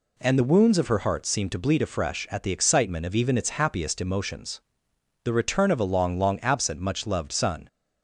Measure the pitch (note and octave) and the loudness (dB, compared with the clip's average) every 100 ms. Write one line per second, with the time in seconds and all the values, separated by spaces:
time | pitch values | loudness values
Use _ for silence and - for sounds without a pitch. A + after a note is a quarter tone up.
0 | _ _ B2 C3 B2 F3+ A3+ F3+ C3+ G#2+ | _ _ 2 2 4 6 6 4 2 0
1 | G#2+ D#2 - - G2 F#2 B2+ D#3 A#2 - | 0 -2 -2 -2 -2 -2 0 0 0 -2
2 | D#2+ - - A2 G2+ F2+ - D#3 G#2 E2+ | -4 -4 -8 -6 -4 0 2 2 0 -2
3 | F2 A2 B2 A#2+ - - D3+ F#2 D2 - | -2 0 2 0 -2 -2 -2 -2 -6 -4
4 | F#2 F#2+ - - - - _ _ _ _ | -4 -4 -4 -10 -12 -14 _ _ _ _
5 | _ _ - A#2 - - G3 D3 G2 F#2 | _ _ -2 0 0 2 2 2 2 2
6 | F2+ F2+ G2 G2 A#2+ C3+ - D2+ F#2+ F#2 | 2 2 0 2 -2 -2 -2 -4 -4 -4
7 | A2 F#2 D2 - G#2+ D2+ C#2+ _ _ _ | -4 -4 -4 -2 -2 -4 -12 _ _ _